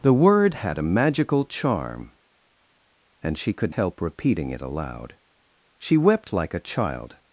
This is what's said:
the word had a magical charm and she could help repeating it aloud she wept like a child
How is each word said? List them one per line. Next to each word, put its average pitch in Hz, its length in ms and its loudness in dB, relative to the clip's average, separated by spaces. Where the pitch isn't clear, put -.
the 135 120 6
word 196 420 6
had 78 240 -6
a 78 120 0
magical 139 540 2
charm 60 680 -4
and 80 160 -4
she 104 160 -4
could - 220 -4
help 95 320 -2
repeating 82 480 -2
it 64 120 -8
aloud 65 540 -10
she - 160 2
wept 202 360 2
like 85 200 -2
a 87 60 -4
child 64 560 -6